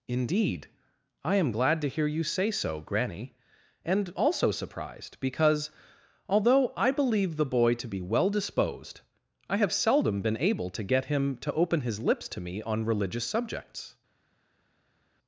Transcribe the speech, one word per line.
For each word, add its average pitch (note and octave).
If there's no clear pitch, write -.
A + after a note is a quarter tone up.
"Indeed! B2
I F3
am E3
glad C3
to C#3+
hear D3+
you D3+
say G3+
so, D#2+
granny, G#2
and F#3+
also F3+
surprised, -
because, D3+
although A#3
I A3
believe G#3+
the D3+
boy A#2+
to A#2+
be F#2+
well A#2
disposed, E2+
I G3
have G#3+
seldom F3
been A2
able B2+
to A2+
get B2+
him C#3
to -
open E3
his A#2
lips D#3+
to -
me F2+
on A2
religious G#2+
subjects." -